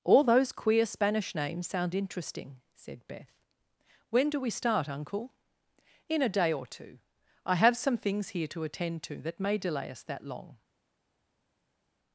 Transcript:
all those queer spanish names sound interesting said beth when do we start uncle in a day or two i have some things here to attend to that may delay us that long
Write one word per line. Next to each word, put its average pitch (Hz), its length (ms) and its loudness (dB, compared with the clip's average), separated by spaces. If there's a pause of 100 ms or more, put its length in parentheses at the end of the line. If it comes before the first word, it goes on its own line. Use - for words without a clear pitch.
all 247 200 8
those 247 280 6
queer 220 360 2
spanish 208 480 -2
names 160 320 -4
sound 175 260 -2
interesting 160 680 -6 (120)
said - 340 -16
beth 120 280 -16 (720)
when 285 220 2
do 285 80 -2
we 269 100 -2
start 202 400 0
uncle 151 440 -6 (760)
in 320 140 2
a 214 120 0
day 175 160 4
or 143 140 -2
two - 340 -16 (460)
i 180 80 4
have 226 240 6
some 254 200 2
things 202 320 -2
here 165 180 -2
to 160 160 -6
attend 165 400 -4
to 143 180 -10
that 147 180 -8
may 202 200 0
delay 151 320 -4
us 127 100 -14
that - 240 -10
long 127 320 -10 (1600)